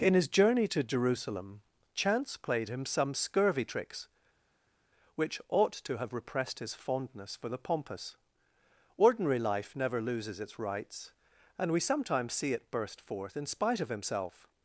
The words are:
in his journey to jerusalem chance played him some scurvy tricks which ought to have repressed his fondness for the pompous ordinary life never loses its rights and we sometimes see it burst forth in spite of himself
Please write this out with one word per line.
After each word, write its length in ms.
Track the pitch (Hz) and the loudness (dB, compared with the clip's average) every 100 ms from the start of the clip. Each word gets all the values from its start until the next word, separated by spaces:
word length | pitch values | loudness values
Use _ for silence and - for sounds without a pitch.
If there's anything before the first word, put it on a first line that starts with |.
in 140 | 185 | 8
his 120 | 185 147 | 6 6
journey 400 | - 208 247 214 | 6 6 6 2
to 140 | 165 | 0
jerusalem 760 | 117 131 123 123 - 98 98 104 _ _ _ | 0 2 2 0 -2 -8 -8 -16 _ _ _
chance 440 | - 196 226 277 - | -2 2 2 0 -8
played 320 | - 120 110 | -2 0 0
him 160 | 123 135 | -4 -2
some 280 | - 139 | 0 0
scurvy 520 | 135 - 196 202 139 113 | -2 0 4 4 2 -2
tricks 420 | 113 - - - _ _ _ _ _ _ _ _ _ _ - | -4 -6 -14 -16 _ _ _ _ _ _ _ _ _ _ -4
which 240 | 170 - - | -4 -4 0
ought 240 | 185 208 | 4 4
to 240 | - - 120 | 0 -6 -4
have 160 | 120 | -4
repressed 460 | 120 - 135 131 - | -4 -4 -4 -4 -6
his 160 | 110 | -10
fondness 600 | - - 131 127 104 98 | -8 -4 -2 -4 -10 -14
for 140 | - 117 | -10 -8
the 80 | 127 | -8
pompous 600 | - 165 135 98 - - _ _ _ _ _ _ _ - | -2 -4 -4 -10 -10 -16 _ _ _ _ _ _ _ 6
ordinary 400 | 214 226 165 123 | 6 6 2 2
life 360 | 113 101 104 | 2 0 -2
never 280 | 139 131 120 | -4 -2 0
loses 360 | 113 120 107 92 | -2 -4 -4 -8
its 200 | 104 - | -8 -6
rights 540 | 107 101 - - - _ _ _ _ - | -4 -4 -8 -14 -16 _ _ _ _ -6
and 160 | 175 | 0
we 80 | 165 | 0
sometimes 540 | - 294 254 139 120 | 0 -2 0 0 0
see 180 | - 147 | -4 -2
it 180 | 117 _ | -2 _
burst 300 | 120 104 - | -4 -4 -8
forth 380 | - 101 98 147 | -8 -8 -6 -8
in 80 | 143 | -8
spite 340 | - 214 226 | -2 0 0
of 80 | 123 | -2
himself 580 | 110 - 107 90 - - _ | -4 -4 -4 -4 -10 -20 _